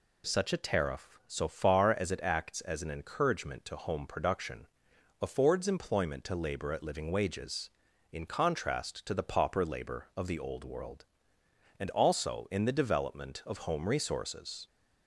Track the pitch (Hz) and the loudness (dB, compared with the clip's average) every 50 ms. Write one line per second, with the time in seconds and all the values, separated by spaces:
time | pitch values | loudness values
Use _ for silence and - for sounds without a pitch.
0 | _ _ _ _ - - - 101 98 - 180 165 - - - 85 73 69 67 - | _ _ _ _ -6 -2 0 0 2 0 -2 -4 -2 0 2 2 2 2 -2 -6
1 | - - - - _ _ - - 82 78 - - - 98 95 95 98 107 110 - | -10 -20 -20 -20 _ _ -4 -2 -2 -2 -2 4 6 8 8 10 8 6 6 2
2 | 92 87 92 - - 90 85 80 - - - - - - 80 78 87 78 73 71 | 0 -2 -2 -2 0 0 0 0 -2 -4 -12 -10 -4 -4 -4 -4 -4 -6 -6 -8
3 | - - - - 143 135 - - - - 65 60 _ - - 78 - - 82 73 | -10 -12 -2 0 2 2 2 0 -4 -10 -10 -10 _ -12 -12 -8 -4 -4 -4 -4
4 | 71 - - - 80 90 92 - - - 62 55 - _ _ _ _ _ _ _ | -4 -6 -6 0 0 0 0 0 -4 -10 -10 -12 -16 _ _ _ _ _ _ _
5 | _ _ _ _ 101 - - - 135 151 180 190 180 202 196 175 - - 113 101 | _ _ _ _ -4 -2 2 6 6 6 6 4 2 -2 -2 -2 -2 0 2 2
6 | 92 80 71 67 - - 95 87 82 76 71 67 71 71 78 - 76 78 71 76 | 2 0 -2 -6 -6 -4 -2 -2 0 -2 -2 -2 -2 -4 -4 -4 -4 -6 -6 -4
7 | 78 80 90 101 104 90 - 67 62 67 - - - - _ _ _ _ _ _ | -4 -2 0 2 0 0 -2 -6 -8 -8 -8 -8 -8 -10 _ _ _ _ _ _
8 | _ _ - 82 82 - - - 156 175 170 - - - 65 62 - - - - | _ _ -8 -8 -8 -6 0 2 2 2 2 0 -2 -2 -2 -2 -4 -8 -12 -12
9 | _ - 104 98 - - - 92 76 - - 95 90 80 71 64 64 - 64 62 | _ -2 -2 -2 -2 0 2 2 2 4 2 0 0 0 -2 -6 -6 -6 -8 -10
10 | - - _ - 92 90 87 73 67 67 65 64 65 65 65 62 65 60 60 - | -10 -10 _ -6 -4 -2 -4 -4 -4 -6 -6 -8 -8 -10 -10 -8 -10 -10 -12 -16
11 | - _ _ _ _ _ _ _ _ _ _ _ _ _ _ _ 98 - - 101 | -20 _ _ _ _ _ _ _ _ _ _ _ _ _ _ _ -6 -2 4 6
12 | 123 165 180 - - - 60 57 57 - 95 98 104 120 135 151 139 110 87 73 | 6 6 6 4 0 -2 -4 -4 -6 -2 0 2 2 2 2 2 2 4 2 2
13 | 69 64 - 71 69 67 67 - - - 101 - - - 82 73 80 95 131 151 | 2 -2 -4 -8 -10 -8 -10 -12 -8 -8 -8 -6 -2 -2 -2 0 0 0 0 0
14 | - - 76 62 50 - - - - - - - - _ _ _ _ _ _ _ | 0 -2 -2 -4 -4 -6 -10 -10 -12 -12 -14 -14 -16 _ _ _ _ _ _ _
15 | _ | _